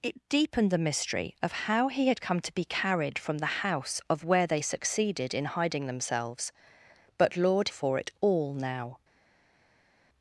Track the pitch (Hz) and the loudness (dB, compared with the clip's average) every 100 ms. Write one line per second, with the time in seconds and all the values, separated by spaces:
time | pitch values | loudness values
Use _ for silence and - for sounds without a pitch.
0 | - - _ 285 302 - 208 180 160 143 | -6 -8 _ 2 4 4 4 4 2 0
1 | - 92 87 _ 170 - - 220 269 269 | -2 -2 -4 _ -4 -2 0 2 2 2
2 | 262 240 - 180 - - 170 - 190 180 | 2 2 0 0 0 -6 -4 -2 0 2
3 | 143 - - 151 151 - 202 156 - - | 0 -4 -4 -2 -2 -2 0 -2 -2 -8
4 | - 160 165 180 175 151 - - - - | -2 -2 4 2 4 0 0 -2 -2 0
5 | 214 175 127 123 143 175 170 151 139 127 | 0 0 -2 -2 -2 -2 -2 -2 -4 -4
6 | - 120 117 123 - _ - - - - | -2 -2 -2 -6 -10 _ -20 -20 -20 -20
7 | _ - 180 175 180 196 202 - 139 131 | _ 2 2 4 2 2 0 -2 -2 -2
8 | - - 202 175 143 139 131 127 120 127 | -4 0 2 2 0 -4 -4 -4 -8 -12
9 | _ _ _ _ _ _ _ _ _ _ | _ _ _ _ _ _ _ _ _ _
10 | _ _ | _ _